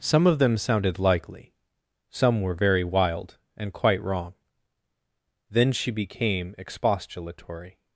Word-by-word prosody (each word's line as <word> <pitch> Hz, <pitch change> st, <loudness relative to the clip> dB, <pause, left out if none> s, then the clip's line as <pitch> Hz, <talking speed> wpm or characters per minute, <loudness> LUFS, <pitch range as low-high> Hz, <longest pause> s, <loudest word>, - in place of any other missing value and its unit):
Some 155 Hz, +3 st, +4 dB
of 170 Hz, -5 st, +5 dB
them 125 Hz, -5 st, +3 dB
sounded 100 Hz, -4 st, 0 dB
likely, 95 Hz, -3 st, -1 dB, 0.6 s
some 120 Hz, -4 st, +1 dB
were 90 Hz, -2 st, -3 dB
very 95 Hz, 0 st, +2 dB
wild, 90 Hz, -2 st, -1 dB, 0.2 s
and 105 Hz, -2 st, -8 dB
quite 100 Hz, -1 st, +1 dB
wrong. 90 Hz, -3 st, -5 dB, 1.2 s
Then 120 Hz, +4 st, +4 dB
she 125 Hz, 0 st, -2 dB
became 100 Hz, -3 st, -3 dB
expostulatory. 85 Hz, +1 st, -6 dB
95 Hz, 120 wpm, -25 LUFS, 90-115 Hz, 1.2 s, of